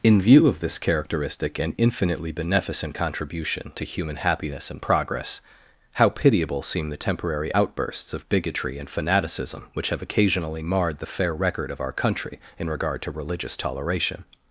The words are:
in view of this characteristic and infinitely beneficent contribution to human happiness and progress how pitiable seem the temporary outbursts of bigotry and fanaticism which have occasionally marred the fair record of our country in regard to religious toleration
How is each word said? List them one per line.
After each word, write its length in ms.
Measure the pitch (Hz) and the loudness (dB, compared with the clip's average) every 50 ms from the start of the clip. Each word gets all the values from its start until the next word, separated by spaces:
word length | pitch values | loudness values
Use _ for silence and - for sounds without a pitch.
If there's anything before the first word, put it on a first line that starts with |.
| - | 8
in 160 | 113 107 98 | 8 6 6
view 280 | 92 107 131 156 170 | 8 10 10 10 10
of 140 | 139 90 78 | 6 4 2
this 180 | - 82 - - | 0 0 0 0
characteristic 800 | - - 85 78 76 - - 76 73 - - - 78 73 - - | 2 2 2 0 0 -2 -2 -2 -2 -2 -2 -4 -4 -4 -2 -2
and 160 | 73 82 - | -2 -2 0
infinitely 540 | - 113 117 - - 98 87 87 - 80 82 | 2 2 2 2 2 0 0 0 -2 -4 -6
beneficent 640 | 78 - 80 85 95 95 - - 78 - - 78 71 | -6 -4 -2 2 2 2 2 0 -2 -2 -2 -4 -4
contribution 800 | - 87 80 78 - 78 73 82 82 - - - - - 80 - | -4 -4 -4 -2 -6 -6 -6 -6 -6 -4 -4 -6 -6 -8 -10 -8
to 80 | - - | -8 -8
human 320 | - - - 85 78 73 | -6 -4 -4 -4 -4 -4
happiness 560 | - - 90 82 - - 76 69 73 - - | 0 0 0 0 0 -2 -8 -6 -4 -4 -6
and 100 | - - | -6 -6
progress 600 | - - 92 80 76 - - 62 - - - - _ - - - _ _ _ _ _ _ _ | 0 2 2 2 2 -2 -4 -4 -2 -2 -2 -2 _ -18 -20 -20 _ _ _ _ _ _ _
how 140 | - 120 | 4 4
pitiable 540 | 101 - - - 143 117 90 80 71 71 71 | 4 4 4 4 4 6 6 0 0 -2 -4
seem 260 | - - - 87 78 | -2 -2 -2 -2 -2
the 80 | 76 73 | -4 -6
temporary 580 | - - 101 90 - - 85 78 73 78 76 | -2 -2 -2 -2 0 -2 -2 -2 -2 -2 0
outbursts 600 | - 101 104 - _ - 67 - - - - - | 2 2 2 2 _ -4 -4 -2 -2 -4 -4 -4
of 160 | - 78 - _ | -6 -8 -2 _
bigotry 480 | 101 95 82 82 76 - - 65 67 | 0 0 0 0 -4 -4 -4 -4 -6
and 140 | 69 76 - | -6 -10 -6
fanaticism 800 | - 85 78 82 95 98 85 78 - - 67 - - - - - | -6 -4 0 2 2 2 2 0 -4 -4 -4 -4 -6 -10 -12 -8
which 160 | _ 87 - - | _ -4 -2 -2
have 140 | - 78 | -2 -4
occasionally 600 | 92 - - 110 107 95 - 92 82 78 78 80 | -4 -2 2 2 4 4 2 0 -2 -4 -4 -4
marred 360 | 78 82 95 95 87 82 78 - | -2 0 0 2 0 0 -2 -4
the 80 | - | -10
fair 280 | - - - 95 87 80 | -10 -2 -2 -2 -2 0
record 360 | 80 95 90 - - 73 67 | 0 -2 -2 0 -2 -6 -6
of 100 | 69 - | -6 -6
our 120 | 67 65 | -6 -6
country 460 | - - - 113 98 - - - - - - - - - | -2 0 0 0 0 -2 -6 -8 -12 -14 -18 -20 -8 -6
in 100 | 85 80 | -4 -4
regard 320 | 78 76 82 78 71 - | -2 -2 -2 -4 -4 -4
to 100 | - - | -6 -6
religious 460 | 73 76 71 78 87 87 - - - | -6 -6 -4 -4 -4 -4 -4 -6 -6
toleration 720 | - - 67 65 67 71 82 92 90 - - 85 82 - _ _ _ _ _ | -4 -4 -4 -4 -2 -2 -2 -2 -2 -2 -4 -4 -8 -14 _ _ _ _ _